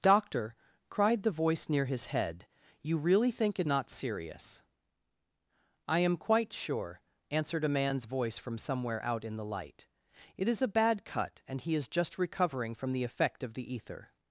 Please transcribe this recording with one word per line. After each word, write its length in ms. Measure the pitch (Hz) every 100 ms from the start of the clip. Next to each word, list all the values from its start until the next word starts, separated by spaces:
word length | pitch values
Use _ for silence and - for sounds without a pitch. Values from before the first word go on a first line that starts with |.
"Doctor," 540 | 190 208 - 131 110 - _ _ _
cried 340 | - 208 233
the 80 | 208
voice 380 | 156 160 160 -
near 160 | 143
his 220 | 131 127 -
head, 400 | 131 92 85 - _ _ _
"you 160 | 151 165
really 320 | 160 196 247
think 280 | - 214 196
it 80 |
not 260 | 160 139 -
serious?" 680 | - 127 98 82 78 - - _ _ _ _ _ _ _ _ _ _ _ _ -
"I 100 | 165
am 180 | 175 170
quite 360 | - 220 226
sure," 480 | - - 123 87 - _ _ _
answered 340 | 151 151 165
a 40 | 147
man's 380 | 143 139 139 113
voice 320 | 131 120 -
from 200 | - 113
somewhere 460 | - 131 123 113
out 200 | 120 117
in 120 | 110 110
the 80 |
light. 440 | 107 98 76 - - _ _ - - -
"It 100 | 196
is 140 | 226
a 60 | 254
bad 360 | 220 226 220
cut, 380 | - 120 87 - -
and 120 | 131
he 140 | 165
is 140 | 156 139
just 300 | 170 175 -
recovering 580 | 180 - 180 131 113 113
from 160 | 131
the 100 | 131
effect 400 | 120 - 160 _
of 120 | 120
the 200 | 113 117
ether. 380 | 120 - 87 95 _ _